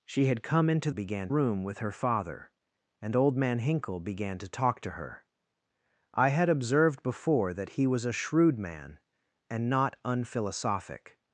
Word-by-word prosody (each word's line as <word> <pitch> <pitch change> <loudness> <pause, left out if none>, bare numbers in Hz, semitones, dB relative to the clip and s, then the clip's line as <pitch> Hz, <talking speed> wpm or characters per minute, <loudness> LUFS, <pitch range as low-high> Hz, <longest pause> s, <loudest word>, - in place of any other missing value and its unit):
She 135 0 +1
had 125 -4 0
come 160 +2 +3
into 160 -1 +1
began 100 -5 -5
room 125 -9 +1
with 100 +1 -7
her 105 -3 -4
father, 105 -4 -3 0.5
and 110 +3 -6
Old 130 +1 +4
Man 125 -3 +1
Hinkle 125 - -2
began 95 +1 -6
to 100 -1 -11
talk 125 +1 0
to - - -7
her. - - -12 0.9
I 130 +2 +5
had 175 +5 +3
observed 145 0 +3
before 125 - 0
that 100 +1 -8
he 135 -1 +1
was 125 -2 0
a 120 - -1
shrewd 160 +2 +3
man, 75 -6 -10 0.5
and 115 +1 -2
not 135 +1 +2
unphilosophic. 120 -5 -4
125 Hz, 165 wpm, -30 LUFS, 100-140 Hz, 0.9 s, I